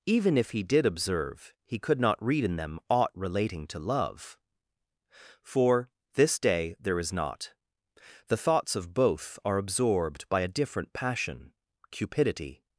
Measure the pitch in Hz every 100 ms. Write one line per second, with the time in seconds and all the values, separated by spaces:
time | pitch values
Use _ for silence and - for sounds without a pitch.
0 | - 226 196 139 113 113 95 143 123 82
1 | - 87 69 - - _ _ 113 - 139
2 | 120 - 113 151 107 85 78 80 _ 123
3 | 120 92 92 95 107 82 76 - 82 135
4 | 71 50 - - _ _ _ _ _ _
5 | _ - - - - 135 123 123 123 _
6 | _ - 156 - 117 85 82 85 95 87
7 | 85 90 76 - - _ _ _ _ _
8 | - - _ 113 - 160 - 107 87 87
9 | 127 78 - - 104 98 101 - 123 95
10 | 80 73 - 95 90 113 139 101 - -
11 | 127 120 - 64 65 _ _ _ _ -
12 | 107 - 131 - 71 69 _